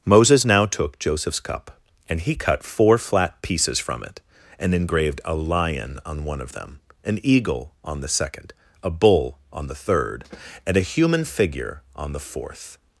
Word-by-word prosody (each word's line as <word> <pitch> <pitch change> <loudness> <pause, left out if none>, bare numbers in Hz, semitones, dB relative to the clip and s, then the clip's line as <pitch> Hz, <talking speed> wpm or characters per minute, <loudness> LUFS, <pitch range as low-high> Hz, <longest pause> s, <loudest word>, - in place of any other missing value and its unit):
Moses 115 +7 +8
now 100 -4 +6
took 105 - -3
Joseph's 75 +1 -2
cup, - - -10 0.3
and 80 0 -3
he 155 - -2
cut - - -1
four 110 +1 +5
flat 90 -6 -1
pieces 85 -4 +1
from - - -4
it, - - -14 0.4
and 90 -1 -1
engraved 80 -4 0
a 80 - -3
lion 80 -5 -2
on 75 -2 -8
one 75 -2 -6
of - - -12
them, - - -13 0.2
an 105 0 -2
eagle 110 - +1
on 75 -3 -8
the 70 - -8
second, - - -2 0.3
a 95 - -3
bull 75 -5 +4 0.2
on 75 - -9
the 65 - -10
third, - - -2 0.4
and 95 - -1
a 95 - +6
human 165 - +2
figure 75 - -3
on 75 +1 -9
the 75 - -7
fourth. 70 - -12
85 Hz, 175 wpm, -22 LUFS, 75-105 Hz, 0.4 s, Moses